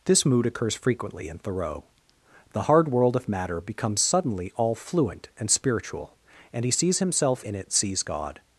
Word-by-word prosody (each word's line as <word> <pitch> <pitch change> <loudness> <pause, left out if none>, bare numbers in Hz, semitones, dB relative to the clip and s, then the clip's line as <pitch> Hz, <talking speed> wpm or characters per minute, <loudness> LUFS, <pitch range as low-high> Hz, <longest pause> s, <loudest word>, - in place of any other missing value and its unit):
This 185 0 +6
mood 120 -5 +3
occurs 115 -2 -2
frequently 125 +1 -3
in - - -12
Thoreau. - - -6 0.7
The - - -2
hard 155 +1 +6
world 125 -1 +3
of 125 -2 -3
matter 90 -4 -4
becomes 105 +2 -1
suddenly 120 - +1
all 115 -1 +1
fluent 110 - -3
and - - -6
spiritual, - - 0 0.3
and 120 0 -4
he 125 - 0
sees 175 +8 +3
himself 155 -9 +1
in 105 0 -8
it 95 -1 -10
sees 95 -3 +3
God. - - -7
120 Hz, 175 wpm, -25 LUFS, 105-145 Hz, 0.7 s, This